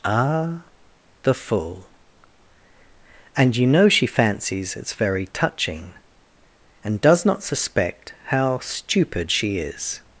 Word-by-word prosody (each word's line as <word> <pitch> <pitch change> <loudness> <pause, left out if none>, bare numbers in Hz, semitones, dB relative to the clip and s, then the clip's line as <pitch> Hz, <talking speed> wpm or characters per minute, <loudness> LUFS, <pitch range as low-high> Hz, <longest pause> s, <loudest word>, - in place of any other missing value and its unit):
Ah, 160 +10 -1 0.6
the - - +4
fool! 90 +4 -5 1.5
And 130 -3 +4
you 125 +1 +3
know 165 +10 +7
she 200 - +5
fancies 100 -4 -1
it's - - -7
very 95 -4 -2
touching 90 -2 -3 0.9
and 105 0 -3
does 170 +6 +5
not 200 - +1
suspect - - -3
how 130 -1 0
stupid 85 -7 -2
she 100 -3 0
is! 85 - -6
115 Hz, 110 wpm, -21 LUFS, 95-140 Hz, 1.5 s, know